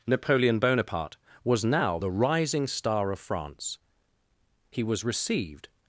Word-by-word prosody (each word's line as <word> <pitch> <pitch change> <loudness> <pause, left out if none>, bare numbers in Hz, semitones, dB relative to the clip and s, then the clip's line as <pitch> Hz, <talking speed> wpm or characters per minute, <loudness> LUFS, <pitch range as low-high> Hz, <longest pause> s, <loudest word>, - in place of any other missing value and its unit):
Napoleon 125 -2 +4
Bonaparte 125 0 0 0.3
was 120 -1 +2
now 90 -7 +2
the 95 0 -3
rising 140 - +1
star 105 -5 -1
of 95 - -6
France. 75 -9 -6 0.9
He 120 - -3
was 110 -1 -1
received 90 - -2
115 Hz, 120 wpm, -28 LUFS, 100-125 Hz, 0.9 s, Napoleon